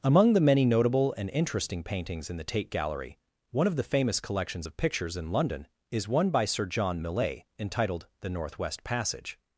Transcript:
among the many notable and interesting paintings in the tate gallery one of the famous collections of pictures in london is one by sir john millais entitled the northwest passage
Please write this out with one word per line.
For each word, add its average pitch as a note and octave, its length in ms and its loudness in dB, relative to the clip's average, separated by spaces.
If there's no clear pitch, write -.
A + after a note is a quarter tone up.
among F#3 300 8
the G3 80 6
many C#3 240 6
notable B2 500 4
and G2 140 -6
interesting G2+ 540 -2
paintings F2 480 -6
in F2 60 -6
the D#2+ 60 -8
tate - 280 -4
gallery D2+ 480 -4
one C#3+ 160 0
of F3+ 80 -2
the C3 80 -2
famous C3 360 0
collections F#2 460 -4
of D2+ 140 -10
pictures F2+ 400 -4
in E2 160 -6
london G2 340 -2
is A2 160 -4
one D3+ 220 2
by C3 160 2
sir G#2 220 -2
john F2+ 340 -2
millais E2 440 -4
entitled G2 480 -4
the G2 80 -6
northwest E2 560 -6
passage - 540 -6